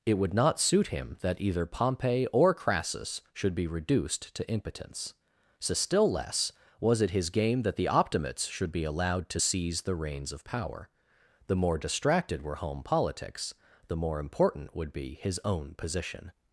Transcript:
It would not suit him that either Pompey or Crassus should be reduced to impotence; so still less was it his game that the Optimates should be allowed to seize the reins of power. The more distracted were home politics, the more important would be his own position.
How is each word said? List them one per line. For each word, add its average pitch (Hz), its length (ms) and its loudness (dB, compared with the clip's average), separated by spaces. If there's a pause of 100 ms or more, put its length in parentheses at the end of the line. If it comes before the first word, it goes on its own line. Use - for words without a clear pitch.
It 110 100 4
would 92 180 2
not 123 260 4
suit - 280 4
him 64 340 -6
that 92 180 0
either 87 260 2
Pompey 127 680 0
or 170 200 8
Crassus - 680 -2 (120)
should 95 200 0
be 87 140 0
reduced 80 680 0
to - 160 -6
impotence; - 640 -6 (460)
so - 160 -2
still 196 360 4
less - 400 -2 (280)
was 110 220 4
it 98 100 4
his 87 180 0
game 113 320 2
that 101 140 0
the 90 120 0
Optimates 80 600 0
should 87 240 -4
be 82 120 -2
allowed 90 460 0
to - 100 -4
seize 85 440 0
the 92 160 -2
reins 73 340 -6
of 71 140 -12
power. - 440 -6 (580)
The 95 100 2
more 87 200 4
distracted 110 680 0
were 73 140 -6
home 71 260 -6
politics, - 680 -2 (360)
the 87 80 -2
more 80 240 -2
important 120 540 0
would 80 180 -6
be 67 220 -8
his 95 280 -4
own 78 320 -2
position. 85 560 -6 (220)